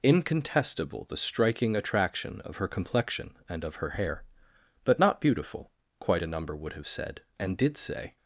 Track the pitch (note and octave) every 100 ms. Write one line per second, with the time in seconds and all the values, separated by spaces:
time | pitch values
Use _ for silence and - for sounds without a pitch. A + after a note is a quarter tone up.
0 | B2+ F3 - E3 C#3 D3+ - - D2+ -
1 | - - - - A2+ A2+ A2+ G#2+ - C3
2 | F#2 - - G2 - F2 F#2+ - F2+ A#2+
3 | - - - - - E2 D#2+ - D#2 -
4 | F#2 D2 - - _ _ _ _ - D#3+
5 | G3 - D3+ A2 - - - _ _ _
6 | - E2+ E2 E2 D#2+ D2+ D#2 D#2 - -
7 | - - _ - G2 F#2 C#3+ D3 - -
8 | - _